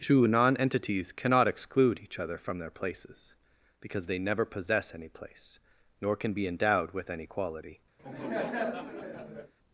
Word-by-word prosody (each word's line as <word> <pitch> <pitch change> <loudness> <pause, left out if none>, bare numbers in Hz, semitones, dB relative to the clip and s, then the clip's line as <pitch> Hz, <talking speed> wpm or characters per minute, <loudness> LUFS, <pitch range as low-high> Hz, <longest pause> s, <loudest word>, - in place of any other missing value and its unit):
Two 140 -5 +6
non 120 +4 +6
entities 125 -8 0
cannot 125 -1 +5
exclude 130 -3 +2
each - - -10
other - - -5
from 90 - -7
their 80 -2 -9
places; - - -9 0.5
because 100 -4 -7
they 90 +1 -2
never 105 +4 0
possess 95 -4 -2
any 80 -1 -13
place, - - -17 0.4
nor 105 +1 +1
can 110 0 -3
be 100 -1 -2
endowed 95 +5 +2
with 95 -2 -7
any 80 -3 -8
quality. 80 -1 -7
105 Hz, 140 wpm, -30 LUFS, 90-125 Hz, 0.5 s, Two